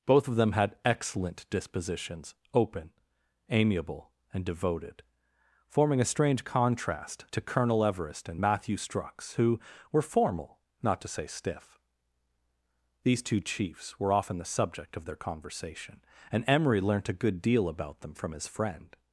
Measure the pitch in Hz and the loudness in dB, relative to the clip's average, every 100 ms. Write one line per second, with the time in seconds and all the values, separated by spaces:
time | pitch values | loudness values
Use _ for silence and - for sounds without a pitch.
0 | - 139 131 117 110 104 101 - 123 117 | 6 6 6 2 4 4 2 2 0 0
1 | - 98 90 87 - 98 - 95 87 85 | -2 -4 -4 -6 -4 -4 -4 -6 -4 -6
2 | - 85 71 - _ 123 110 92 80 _ | -6 -10 -14 -20 _ 2 2 -2 -12 _
3 | _ _ _ _ _ 110 110 90 78 71 | _ _ _ _ _ 2 4 2 -2 -10
4 | - _ _ 95 92 82 95 82 - - | -12 _ _ -4 -4 0 0 0 -6 -16
5 | _ _ _ _ _ _ _ - 151 131 | _ _ _ _ _ _ _ 2 4 4
6 | 120 - 147 127 - 127 123 117 - 76 | 2 2 2 2 0 2 2 2 -2 -6
7 | - - - - - 135 120 113 107 95 | -8 -16 -8 -8 -2 0 4 4 2 0
8 | 78 - - 82 101 104 - 101 - 101 | -8 -8 -10 0 2 2 -2 -4 -2 -6
9 | 78 - - - 117 113 - - - 151 | -6 -14 -8 2 2 2 -6 -20 -2 -2
10 | 147 233 214 87 71 _ _ _ 117 - | 0 0 0 -2 -10 _ _ _ 0 0
11 | - - 76 - 98 76 - _ _ _ | -4 -8 -8 -8 -6 -8 -14 _ _ _
12 | _ _ _ _ _ _ _ _ _ _ | _ _ _ _ _ _ _ _ _ _
13 | 131 120 - 107 - - 95 80 - - | 2 2 2 0 0 -4 -4 -4 -18 -4
14 | 98 101 - 90 85 - 98 - 82 - | 2 2 2 -8 -4 -2 -2 -4 -12 -12
15 | 80 76 - 80 82 - 82 78 - - | -10 -8 -8 -8 -10 -12 -12 -12 -16 -20
16 | _ - - 110 110 143 151 104 98 104 | _ -20 -4 -2 2 4 4 4 4 0
17 | - 92 113 90 113 120 90 76 73 73 | -2 -2 -2 0 2 2 2 -4 -10 -10
18 | 80 76 85 78 - - 107 80 80 - | -16 -8 -8 -8 -10 -4 -4 -6 -18 -20
19 | _ | _